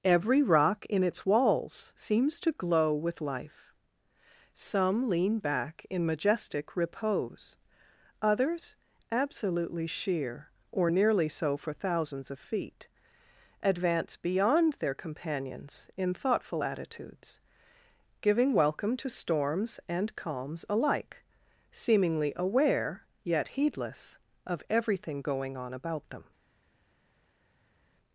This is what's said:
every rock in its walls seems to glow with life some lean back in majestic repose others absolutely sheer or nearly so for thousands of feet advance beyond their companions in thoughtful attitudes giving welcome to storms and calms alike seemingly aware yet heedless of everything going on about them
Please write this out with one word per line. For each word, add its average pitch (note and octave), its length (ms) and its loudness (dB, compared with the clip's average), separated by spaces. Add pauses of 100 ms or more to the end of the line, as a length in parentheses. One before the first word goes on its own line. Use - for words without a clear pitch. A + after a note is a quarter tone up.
every G3 380 4
rock F3 460 4
in F#3+ 160 2
its F3+ 240 -2
walls G#3 640 2
seems B3 480 0
to D#4+ 120 2
glow D#3+ 400 2
with D#3+ 260 -2
life C#3+ 540 -8 (800)
some G3+ 540 0
lean G3 300 0
back D3 500 -4
in F3 160 -2
majestic D#3+ 720 -2
repose E3+ 800 -4 (640)
others B3+ 560 0 (340)
absolutely F3 760 -2
sheer C#3+ 640 -4 (200)
or F3 180 2
nearly F#3 400 4
so C#3+ 300 -2
for D3+ 160 -6
thousands D#3+ 560 -4
of C#3 80 -8
feet - 500 -6 (760)
advance F3 540 0
beyond A#3 560 2
their C#3 200 -2
companions C#3+ 920 -8 (100)
in F3+ 160 0
thoughtful F3 500 -2
attitudes - 800 -10 (800)
giving A#3 320 4
welcome G3+ 460 2
to - 100 -8
storms D#3+ 800 -2
and F3+ 260 -2
calms D3 540 -6
alike G#3+ 560 -2 (480)
seemingly E3 640 2
aware F#3+ 680 0 (180)
yet D#3+ 240 0
heedless F#3 680 -4 (280)
of F3 240 -4
everything F#3+ 520 -2
going C3+ 340 -4
on B2+ 160 -8
about D3+ 380 -6
them G2 160 -12 (1900)